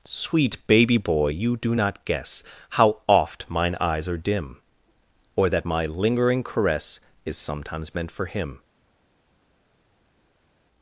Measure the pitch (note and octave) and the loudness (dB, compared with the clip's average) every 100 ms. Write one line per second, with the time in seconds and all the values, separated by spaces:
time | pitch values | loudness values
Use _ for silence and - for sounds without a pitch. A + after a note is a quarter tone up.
0 | - - - E3 C3 - - A2 A#2+ A#2+ | -10 -8 0 2 2 -2 4 6 6 4
1 | G2 D#2 D2 D#2 A#2 A#2+ A#2 A#2 G2+ - | 2 0 0 0 -2 -2 -2 0 -2 -4
2 | - D2 - - - - - - A2 - | -4 -4 -4 -10 -14 -20 -8 4 4 4
3 | - G2 D2+ - - E2+ F2 F#2 F2 D#2 | 4 4 4 -8 -6 -2 -2 0 -2 -2
4 | E2+ E2+ F#2 G2+ C#2 C2 _ _ _ _ | -4 -4 -2 -2 -4 -14 _ _ _ _
5 | _ _ _ - F#2+ E2+ E2+ D#2+ D#2+ E2 | _ _ _ 0 2 0 0 -2 -2 -2
6 | G#2+ A#2+ B2 B2+ A#2+ B2 G2 D2+ - - | 0 2 0 0 -2 0 0 0 -4 -12
7 | _ _ - E2+ - D2+ D2+ D#2+ D#2 E2+ | _ _ -8 -6 -6 -6 -6 -10 -8 -6
8 | E2+ - F#2 G#2 D#2 - _ _ _ _ | -8 -6 -6 -4 -6 -10 _ _ _ _
9 | _ _ _ _ _ _ _ _ _ _ | _ _ _ _ _ _ _ _ _ _
10 | _ _ _ _ _ _ _ _ | _ _ _ _ _ _ _ _